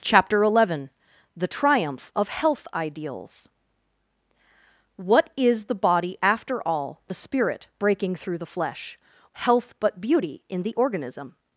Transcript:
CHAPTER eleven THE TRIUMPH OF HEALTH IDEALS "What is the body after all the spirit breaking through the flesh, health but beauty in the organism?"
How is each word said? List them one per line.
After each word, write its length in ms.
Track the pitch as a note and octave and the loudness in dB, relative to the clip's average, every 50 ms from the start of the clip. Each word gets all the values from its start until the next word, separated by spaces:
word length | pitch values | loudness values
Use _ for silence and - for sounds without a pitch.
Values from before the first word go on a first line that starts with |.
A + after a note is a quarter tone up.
| - | 0
CHAPTER 380 | - A3 G3 - - G#3+ G#3 | 6 4 4 4 4 0 2
eleven 480 | G#3 G#3+ G#3+ A3+ A3+ F#3 E3+ C#3+ C#3 C3+ _ _ _ _ _ _ _ _ _ | 2 4 4 4 2 2 0 -6 -6 -12 _ _ _ _ _ _ _ _ _
THE 100 | E3 F3 | -6 -6
TRIUMPH 640 | F3+ - - - C#4+ D4 B3 E3+ D3 C3+ A#2+ - - _ | -6 -4 0 2 2 4 2 0 -2 -6 -10 -14 -6 _
OF 120 | - G#3 | -2 -2
HEALTH 400 | - - - D#4 D#4+ D4 - - - - | -2 -4 0 0 0 0 0 -6 -10 -8
IDEALS 760 | E3 E3 D#3 D3 D#3 D3+ C#3+ B2 F#2 F2+ - - - - - _ _ _ _ _ _ _ _ _ _ _ _ _ _ _ _ _ _ _ _ _ _ _ _ _ _ _ _ _ | -6 -6 -6 -8 -8 -10 -8 -8 -10 -10 -10 -12 -12 -12 -14 _ _ _ _ _ _ _ _ _ _ _ _ _ _ _ _ _ _ _ _ _ _ _ _ _ _ _ _ _
"What 340 | - F#3 F3+ G#3+ D4 - - _ | -12 2 4 4 4 4 2 _
is 280 | - C4 A#3+ A#3+ A3 G#3 | 2 4 4 4 2 -2
the 100 | - A#3 | -6 -4
body 420 | F#3+ - F#3 F3 F3 F3 F3+ - - F#3 | 0 2 4 4 4 2 -2 -4 0 2
after 440 | G3 G#3+ A3+ - - C4 A#3 - | 2 2 2 -2 -6 -6 -4 -2
all 360 | E3 E3 D3+ C#3 B2+ - _ _ | -2 -2 -2 -4 -6 -10 _ _
the 60 | _ | _
spirit 540 | F#3 - - - - C4+ A#3 E3+ A#2+ - - _ _ _ | -10 -10 -8 -4 -2 0 0 0 -2 -4 -10 _ _ _
breaking 380 | G3+ G#3 G3+ G3 G3+ F3+ F#3 | 0 0 2 2 0 -4 -4
through 220 | - - F#3+ F3 D#3+ | -6 -6 -6 -6 -6
the 80 | E3+ | -8
flesh, 520 | - - F3+ E3 C#3 - - - - - _ _ _ _ _ _ _ _ | -8 -4 -4 -4 -4 -4 -10 -14 -14 -16 _ _ _ _ _ _ _ _
health 420 | - - B3 A#3+ B3 - - - _ | -4 2 2 2 2 0 -4 -8 _
but 220 | - G3+ - F#3 | -2 -2 -2 -2
beauty 420 | F#3 A3+ D#4+ D#4 G3 D#3 B2+ - _ _ | -2 0 0 2 0 -2 -8 -12 _ _
in 140 | G3 F3+ F3 | -6 -4 -4
the 100 | A3+ A3+ | -2 0
organism?" 600 | A#3 B3 C#4 G#3 E3+ C#3 B2 B2+ - C#3 B2+ _ _ _ _ _ | 0 0 0 0 -4 -6 -8 -10 -12 -14 -14 _ _ _ _ _